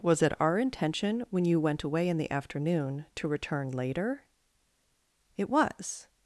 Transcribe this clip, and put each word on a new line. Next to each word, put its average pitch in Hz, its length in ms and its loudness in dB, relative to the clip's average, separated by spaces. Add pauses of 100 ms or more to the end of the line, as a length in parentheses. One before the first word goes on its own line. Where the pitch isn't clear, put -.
"Was 170 200 4
it 151 180 2
our 160 180 4
intention 220 720 0
when 180 160 2
you 170 140 4
went 151 240 0
away 165 260 0
in 170 80 0
the 156 140 -2
afternoon 147 720 -2 (100)
to - 120 -4
return 143 440 -2
later?" 135 520 -2 (1120)
"It 202 120 -2
was." - 580 -2 (180)